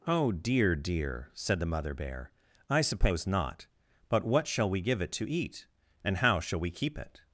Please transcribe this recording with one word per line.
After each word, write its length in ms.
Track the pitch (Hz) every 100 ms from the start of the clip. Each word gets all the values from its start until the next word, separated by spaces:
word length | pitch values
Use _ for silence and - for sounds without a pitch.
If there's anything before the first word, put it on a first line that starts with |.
| -
"Oh 240 | 170 135
dear, 440 | 87 117 127 101
dear!" 540 | 78 71 85 71 62 67
said 260 | - - 90
the 60 |
Mother 280 | 82 80 76
Bear, 380 | 69 69 65 65 _ _ _ _
"I 120 | 143
suppose 460 | 147 101 107 85 -
not, 400 | 95 67 - - _ _ _ _
but 140 | 113
what 240 | 113 139 156
shall 220 | - 104
we 120 | 95
give 200 | 95 117
it 100 | 85
to 160 | - -
eat, 380 | 165 - - - _ _ _
and 140 | 92 92
how 240 | 127 90
shall 200 | - 85
we 100 | 87
keep 280 | - 147 -
it?" 240 | - - _